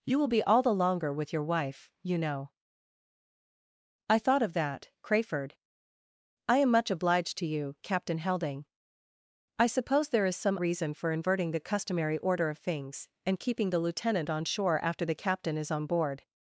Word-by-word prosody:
You 260 - +2
will 295 0 +3
be 230 -4 +3
all 230 +5 +6
the 245 -4 +4
longer 180 -6 +1
with 150 0 -4
your 155 -2 -1
wife, 150 -4 -3
you 180 -1 -1
know. 145 -4 -3 1.6
I 220 - +7
thought 265 +4 +3
of 215 -8 0
that, 145 -6 -3
Crayford." 160 -11 0 1.0
"I 240 - +7
am 275 -3 +5
much 230 0 +4
obliged 175 -1 +1
to 180 - -2
you, 150 -3 -4
Captain 180 -4 -2
Helding. 160 -5 -3 0.9
I 235 - +7
suppose 275 +5 +1
there 230 -7 +3
is 185 -1 +1
some 195 +1 0
reason 175 -4 -1
for 165 +1 -2
inverting 170 +1 0
the 165 -1 -2
customary 175 -5 -1
order 175 -1 +1
of 150 - -6
things, 145 -5 -6 0.2
and 190 -1 +1
keeping 230 -4 -1
the 175 -2 +1
lieutenant 170 0 -1
on 155 +1 -2
shore 180 -5 +1
after 170 +1 -1
the 165 -1 -1
captain 185 -2 -2
is 155 -1 -4
on 150 -1 -2
board?" 150 -4 -1
175 Hz, 180 wpm, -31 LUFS, 155-205 Hz, 1.6 s, I